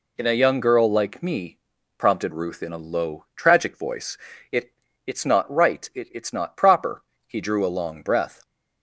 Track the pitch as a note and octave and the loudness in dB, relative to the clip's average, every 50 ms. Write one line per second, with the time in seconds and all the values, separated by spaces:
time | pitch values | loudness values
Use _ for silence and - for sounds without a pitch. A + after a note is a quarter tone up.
0 | _ _ _ - A#2 A#2 A#2 A#2 C3 C3 C3+ C3 A#2+ A#2+ A#2+ A#2 A#2 A2 G#2 G#2+ | _ _ _ -4 -2 -2 2 2 2 2 2 2 2 4 4 4 4 4 2 2
1 | G#2 G2+ - - - - D#3+ G#2+ F2 E2 _ _ _ _ _ _ _ _ _ _ | 0 0 -6 -8 -6 -4 -4 -4 -6 -8 _ _ _ _ _ _ _ _ _ _
2 | - G#2+ G2 F2+ G#2 F2+ D#2+ D#2+ E2+ E2+ E2 - F2+ E2 E2+ E2 D#2+ E2 E2+ E2+ | 2 2 2 2 -2 -6 -4 -4 -6 -6 -6 -8 -10 -8 -8 -10 -10 -4 -4 -2
3 | E2+ D#2+ D2+ D2+ _ _ _ - - E3 F3 E3+ - - - _ - C2 A1+ - | -2 -4 -6 -10 _ _ _ 0 4 4 4 4 2 -4 -8 _ -6 -6 -6 -8
4 | - - - - - - - - - _ - B2 - _ _ _ _ _ _ _ | -10 -14 -16 -16 -20 -20 -20 -20 -14 _ -4 -4 -4 _ _ _ _ _ _ _
5 | _ - B2 - - C3+ A#2 G2 - - C#3 D#3 F3 B2+ - - - - _ C3 | _ -10 -10 -6 0 2 2 2 2 0 2 2 2 2 2 -4 -12 -14 _ -12
6 | A#2 _ - A#2 - - - G2+ E2+ - _ - - G3 F3+ - - - G#1+ - | -12 _ -14 -12 -12 -8 -6 -6 -6 -6 _ 4 6 6 6 4 0 -8 -8 -8
7 | _ _ _ _ _ _ - A2 F2 G#2 G#2+ G#2 F#2+ F2+ F2+ F2+ F2 E2 D#2+ D#2+ | _ _ _ _ _ _ -8 -6 -4 -2 0 0 0 0 -2 -2 -4 -6 -8 -8
8 | - - A2+ A2+ D#2 - - _ _ _ _ _ _ _ _ _ | -4 0 0 0 0 -2 -8 _ _ _ _ _ _ _ _ _